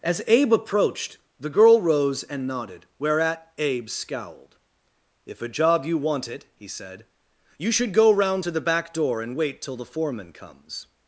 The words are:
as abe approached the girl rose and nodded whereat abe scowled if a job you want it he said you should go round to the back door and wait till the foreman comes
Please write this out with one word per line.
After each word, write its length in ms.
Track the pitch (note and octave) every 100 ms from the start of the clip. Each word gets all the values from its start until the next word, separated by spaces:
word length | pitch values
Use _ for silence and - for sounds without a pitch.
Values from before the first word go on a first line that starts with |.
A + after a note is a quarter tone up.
as 200 | E3+ E3+
abe 280 | - A#3+ C#4
approached 640 | A3 - G#3 D#3+ - - - _ _
the 100 | C#3+
girl 300 | E3+ A3+ A3+
rose 440 | F3 D3 C#3+ C3+
and 240 | - C#3+ C3
nodded 400 | C3 G#2+ F2 _ _
whereat 540 | D3 D#3 D#3+ E3 - -
abe 280 | D3 B2+ A2
scowled 720 | - - C3 F#2+ D2+ C2+ _ _ _ _ _ _ _ -
if 160 | G#2
a 60 | A#2
job 360 | B2+ D#3+ E3
you 100 | C#3+
want 320 | E3 D3+ C#3+ A#2
it 200 | C3+ -
he 120 | _ G2+
said 380 | - F#2+ F#2+ A2 _ _ _ _ _
you 120 | G3
should 220 | A3+ A#3+
go 160 | F#3 A3
round 340 | G3+ F#3+ F#3+
to 80 | F3
the 120 | D#3+
back 300 | E3 E3 D#3+
door 280 | E3 C#3+ A2+
and 140 | A2+
wait 260 | C3 D3+ C3+
till 140 | -
the 160 | B2 A#2+
foreman 400 | D#3 D#3 A#2 F2
comes 560 | - F2 C#2 D2+ - - _